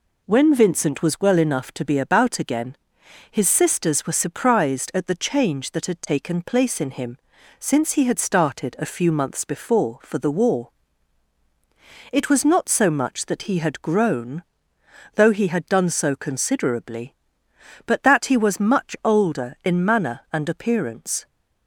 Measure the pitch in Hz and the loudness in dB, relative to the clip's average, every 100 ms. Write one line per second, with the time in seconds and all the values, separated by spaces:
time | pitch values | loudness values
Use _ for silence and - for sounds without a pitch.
0 | _ _ - 220 311 262 214 - 160 135 | _ _ 0 4 4 6 4 4 -2 0
1 | 165 - 196 180 160 131 - - 156 139 | -2 0 2 4 2 0 -6 -8 -2 -2
2 | 131 190 247 - - 117 123 - _ _ | 2 2 2 -2 -4 -4 -6 -12 _ _
3 | _ - - - 202 - 349 - 170 147 | _ -20 -6 -2 0 2 2 2 -2 -2
4 | - - 175 - 254 226 147 135 - 185 | -2 -4 -4 0 2 2 2 -2 -4 -6
5 | 190 180 - 285 226 139 - 165 - 180 | -4 -4 -2 0 0 -2 -6 -6 -6 -8
6 | - 143 - 175 - 240 254 - 139 - | -2 -2 -2 -6 -2 0 0 -2 -6 -6
7 | 123 123 _ _ - _ - 285 311 - | -10 -10 _ _ -20 _ 0 2 2 2
8 | 247 240 - 190 151 - 127 - 147 - | 2 0 0 2 2 -2 -10 -6 -10 0
9 | 175 151 135 - - 139 - 226 123 - | 0 2 -2 -6 -8 -10 0 0 0 -6
10 | - 147 151 156 233 135 117 _ _ _ | -8 -2 -2 0 0 0 -6 _ _ _
11 | _ _ _ _ _ _ _ _ - - | _ _ _ _ _ _ _ _ -20 -20
12 | - 277 - 277 285 349 - - 196 151 | -4 -2 2 2 4 2 2 2 2 2
13 | 123 - - 175 - 180 156 - - 180 | -2 -4 -6 -6 -2 -2 -2 -4 -2 0
14 | 226 131 117 170 _ _ _ _ _ - | 2 0 -4 -10 _ _ _ _ _ -20
15 | - - 214 202 190 175 - 190 180 - | -10 4 4 4 0 -2 0 0 2 0
16 | 151 135 - 131 - 269 139 120 - 113 | -2 -2 -6 -6 -4 -2 -2 -2 -6 -12
17 | 123 _ _ _ _ _ - - - 226 | -12 _ _ _ _ _ -20 -18 -4 0
18 | 170 185 - 254 208 - 208 277 - - | 4 2 2 0 0 0 0 0 -2 -6
19 | 220 214 190 143 123 - 185 175 185 226 | 0 2 0 -4 -10 -6 -2 0 0 0
20 | 143 117 _ 156 151 165 - 233 131 113 | -2 -8 _ -6 -4 -6 -4 -2 -4 -8
21 | - - - _ _ _ | -10 -10 -10 _ _ _